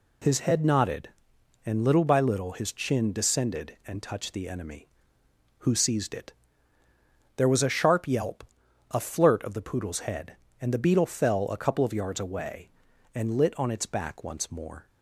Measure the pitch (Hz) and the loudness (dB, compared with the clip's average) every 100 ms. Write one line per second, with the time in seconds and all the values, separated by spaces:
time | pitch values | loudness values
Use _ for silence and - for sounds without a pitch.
0 | _ _ 151 139 - 165 151 143 104 71 | _ _ 0 0 0 2 4 4 2 -2
1 | - _ _ _ _ _ - 110 120 156 | -10 _ _ _ _ _ -4 0 4 4
2 | 151 139 131 101 90 - 107 - - 135 | 6 4 4 0 -4 -6 -8 -6 -2 2
3 | 113 101 - - 117 82 78 - - 98 | 2 0 0 0 -2 -4 -10 -16 -10 -10
4 | - 104 - 101 90 92 80 73 - _ | -8 -8 -8 -8 -8 -8 -10 -14 -18 _
5 | _ _ _ _ _ _ - 117 - 110 | _ _ _ _ _ _ 0 2 0 -2
6 | 98 - - _ _ _ _ _ _ _ | -4 -10 -12 _ _ _ _ _ _ _
7 | _ _ _ - 131 131 135 - 151 170 | _ _ _ 0 2 4 2 4 4 4
8 | - 120 107 - - _ _ _ _ 120 | 2 -2 -2 -8 -20 _ _ _ _ -4
9 | - - 165 110 - 104 - 127 101 85 | -4 4 6 6 -2 -8 -4 -4 -4 -6
10 | - 85 80 - _ _ 123 120 170 180 | -6 -8 -10 -20 _ _ -2 2 4 4
11 | 170 - 131 98 101 104 - 139 123 107 | 2 2 2 2 0 0 0 2 0 0
12 | 95 95 92 92 76 - - _ _ _ | -4 -6 -6 -6 -8 -10 -18 _ _ _
13 | _ 123 113 117 160 - 123 110 - 110 | _ -4 -2 2 2 2 -4 -4 -4 -6
14 | 80 - 82 80 - 85 80 - _ _ | -6 -10 -12 -10 -10 -10 -10 -14 _ _